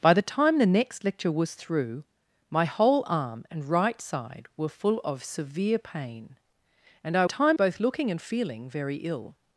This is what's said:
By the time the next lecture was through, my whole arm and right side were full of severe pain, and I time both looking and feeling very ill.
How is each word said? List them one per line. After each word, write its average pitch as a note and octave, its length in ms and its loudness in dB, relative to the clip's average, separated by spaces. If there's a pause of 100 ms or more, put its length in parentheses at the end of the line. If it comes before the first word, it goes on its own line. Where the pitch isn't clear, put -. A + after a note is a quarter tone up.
By E3+ 140 8
the G3+ 80 4
time D#4 340 2
the C4 80 6
next G3 380 2
lecture G3 280 -2
was D#3+ 220 -2
through, C#3 520 -4 (440)
my E3 160 2
whole B3 400 4
arm B2+ 460 -4
and D3 180 -8
right F3+ 320 2
side A#2+ 460 -8 (100)
were D#3 120 -2
full G#3+ 320 0
of C#3 220 -4
severe E3+ 540 -2
pain, B2+ 600 -10 (680)
and D#3+ 120 -4
I F#3 120 4
time D4 340 2
both F#3+ 260 2
looking B3 320 0
and E3 100 -4
feeling C3 480 -6
very C#3+ 280 -4
ill. D3+ 380 -6 (220)